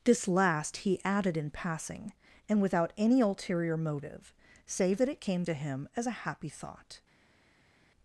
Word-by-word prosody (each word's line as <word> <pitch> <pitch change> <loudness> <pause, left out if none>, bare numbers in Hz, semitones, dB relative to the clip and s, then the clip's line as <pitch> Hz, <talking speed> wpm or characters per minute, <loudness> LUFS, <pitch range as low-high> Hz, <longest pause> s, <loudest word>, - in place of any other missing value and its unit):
This 240 -4 +5
last 180 -5 +3
he 190 -4 0
added 195 -3 +1
in 150 -2 -4
passing, 175 +7 -7 0.4
and 210 -1 +4
without 180 -4 +2
any 235 +5 +6
ulterior 175 -6 0
motive, 150 -2 -6 0.3
save 195 0 +1
that 255 - +4
it 295 - -6
came 180 -4 -1
to 170 -1 -1
him 140 -2 -6
as 235 +1 -2
a 245 -3 -4
happy 160 - -6
thought. 140 - -15
185 Hz, 155 wpm, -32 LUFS, 160-210 Hz, 0.4 s, any